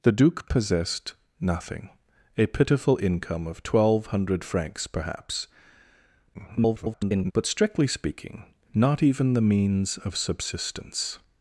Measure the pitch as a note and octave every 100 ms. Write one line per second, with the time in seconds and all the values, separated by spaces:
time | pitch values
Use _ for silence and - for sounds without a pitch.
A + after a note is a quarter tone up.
0 | A#2+ G#2+ D3+ - - C3 G2+ F2 E2+ -
1 | - - _ _ F#2 E2+ - - - _
2 | _ _ _ - A2 - C#3 C#3+ - C3
3 | F#2+ F2 - E2 E2 E2 - A2+ G#2+ A2
4 | G#2+ G2 F#2+ F#2 - F#2 D#2 - - E2+
5 | D#2+ - - - - _ _ _ _ _
6 | _ _ _ - G#2+ - A2+ A2 A2+ A2+
7 | G2+ G2 F#2 - - - G#3+ - C#3 -
8 | D2+ - - - - _ _ G#2+ B2+ D3+
9 | D3 C3 C3 B2 A2 G2+ G2 G2 F#2+ -
10 | G2 - - E2+ - - - - - -
11 | - - _ _